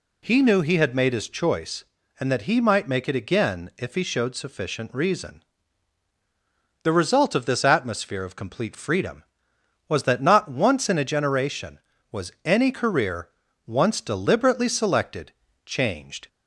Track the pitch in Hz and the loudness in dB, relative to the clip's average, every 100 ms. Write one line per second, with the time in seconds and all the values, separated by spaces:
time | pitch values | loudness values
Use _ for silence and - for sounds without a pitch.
0 | _ _ - 247 254 196 151 175 151 127 | _ _ 0 4 6 4 4 2 2 4
1 | 131 120 - - 170 92 80 - _ _ | 2 2 -6 -2 0 0 -4 -12 _ _
2 | _ _ 135 131 151 233 233 202 139 131 | _ _ -2 -2 0 2 4 2 2 -2
3 | - 131 110 190 147 90 87 - 123 185 | 0 -4 0 0 0 -2 -10 -10 -6 -6
4 | 180 131 120 - 135 - 92 - 113 127 | -4 -2 -2 -4 -12 -8 -8 -8 -8 -4
5 | 180 180 78 78 _ _ _ _ _ _ | -2 -2 -8 -16 _ _ _ _ _ _
6 | _ _ _ _ _ _ _ _ 160 165 | _ _ _ _ _ _ _ _ 2 2
7 | 160 262 285 139 127 123 139 160 127 104 | 4 2 2 0 -2 0 2 2 0 -8
8 | - 98 95 - 95 - 110 - - 190 | -6 -8 -8 -10 -12 -8 -10 -8 -4 -4
9 | 92 73 _ _ _ _ _ _ _ 151 | -4 -12 _ _ _ _ _ _ _ 0
10 | 135 123 143 208 - 127 214 269 - 170 | 2 2 4 4 2 0 2 2 0 -2
11 | 135 147 143 135 143 - 85 73 _ _ | 0 -2 0 0 -2 -6 -12 -16 _ _
12 | _ 107 90 _ 156 208 262 262 233 165 | _ -10 -10 _ 0 2 2 0 0 0
13 | 98 85 - _ _ _ - 117 185 - | 0 -4 -12 _ _ _ -4 2 2 0
14 | - 101 101 220 262 226 240 - 208 127 | -4 -2 2 2 2 2 -2 0 2 0
15 | - 92 76 _ _ _ - - 123 80 | 0 -10 -14 _ _ _ -10 -2 -2 -4
16 | 69 - - _ | -12 -16 -16 _